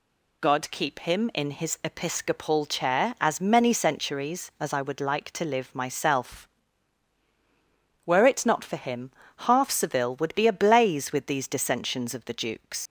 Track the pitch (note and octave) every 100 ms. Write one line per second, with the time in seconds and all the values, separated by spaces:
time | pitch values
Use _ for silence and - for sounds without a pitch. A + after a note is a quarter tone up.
0 | _ _ _ _ D#3 D3 - - D3 -
1 | - F3+ A3+ - C#3+ C#3+ D#3+ - D#3 -
2 | E3+ - - D#3+ - D#3 D3 - C#3 C3
3 | G#3+ A#3+ D#3 D3+ F#3+ A#3 A#3+ A3 E3 D3
4 | - C#3 C#3+ F3 - _ D3+ C#3 C#3 C#3
5 | C#3 D3 - - E3 C3 B2+ C#3 B2+ -
6 | D#3+ C3+ - - - _ _ _ _ _
7 | _ _ _ _ _ _ _ _ _ _
8 | - F3 B3 - A#3 - - D#3+ - A#2+
9 | C3 _ - - - B3+ C4+ - F3+ C3
10 | A#2+ C3 D#3+ - A3+ F#3+ G3+ A#3 A3 D3
11 | - D3 - C#3 - C3+ - B2 A2+ C3
12 | A#2+ A#2+ - A#2 A#2 - _ - -